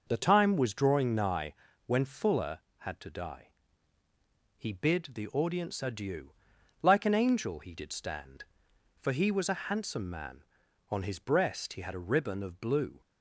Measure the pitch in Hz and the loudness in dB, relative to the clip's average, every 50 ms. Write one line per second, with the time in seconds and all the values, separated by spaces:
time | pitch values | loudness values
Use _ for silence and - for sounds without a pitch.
0 | _ _ 117 113 - 175 202 208 208 202 202 160 131 113 - - 139 139 143 143 | _ _ -2 0 4 6 8 8 8 6 4 4 2 0 2 2 4 4 6 4
1 | 135 123 113 110 104 98 90 80 76 76 - _ - _ _ _ _ - 120 131 | 4 2 2 2 2 2 0 0 -2 -6 -10 _ -20 _ _ _ _ 0 0 0
2 | 135 135 - - - 214 175 120 82 73 80 - _ _ _ _ - 95 90 _ | 0 -2 -6 -2 0 2 2 2 0 -2 -6 -8 _ _ _ _ -8 -8 -8 _
3 | - 90 73 85 87 80 69 - - _ _ _ _ _ _ _ _ _ _ _ | -12 -12 -8 -8 -8 -8 -10 -12 -18 _ _ _ _ _ _ _ _ _ _ _
4 | _ _ _ _ _ _ _ _ _ _ _ _ - 113 101 92 - 151 170 180 | _ _ _ _ _ _ _ _ _ _ _ _ -6 -6 -6 0 2 2 2 2
5 | 165 - 113 110 104 - - 139 160 170 170 180 175 156 - - 135 131 117 104 | -2 -6 -8 -8 -8 -4 -2 -2 -2 0 -2 -4 -6 -6 -6 -6 -6 -6 -4 -4
6 | 104 98 92 78 67 69 - _ _ _ _ _ _ _ _ _ - 175 196 202 | -6 -4 -6 -6 -8 -14 -20 _ _ _ _ _ _ _ _ _ 6 6 6 6
7 | - 214 208 214 240 254 254 214 - 104 85 76 - 92 82 - 78 76 - - | 6 2 2 4 4 2 2 0 0 -6 -8 -8 -12 -12 -10 -12 -10 -10 -10 -8
8 | - 92 78 73 69 67 67 67 - _ _ _ _ _ _ _ _ _ _ _ | -8 -6 -8 -8 -10 -14 -18 -20 -20 _ _ _ _ _ _ _ _ _ _ _
9 | - 143 127 135 190 208 202 196 180 - 185 - - - 202 214 208 - - - | -4 -2 0 0 0 0 0 0 -2 -2 -4 -4 -4 -4 -4 -4 -4 -4 -6 -4
10 | 98 90 87 80 76 65 64 69 - _ _ _ _ _ _ _ _ _ 107 98 | -4 -4 -6 -6 -8 -10 -12 -16 -20 _ _ _ _ _ _ _ _ _ -4 -2
11 | 92 101 95 - _ - 139 175 190 123 - - - - - 98 90 85 82 92 | -2 -4 -6 -6 _ 2 2 2 2 0 -2 -8 -12 -12 -12 -10 -10 -8 -8 -8
12 | 87 90 120 156 139 113 95 98 98 92 87 - - 113 135 151 131 73 67 - | -4 0 0 0 0 0 -4 -4 -6 -6 -8 -6 -2 -2 0 0 -2 -4 -8 -16
13 | _ _ _ _ | _ _ _ _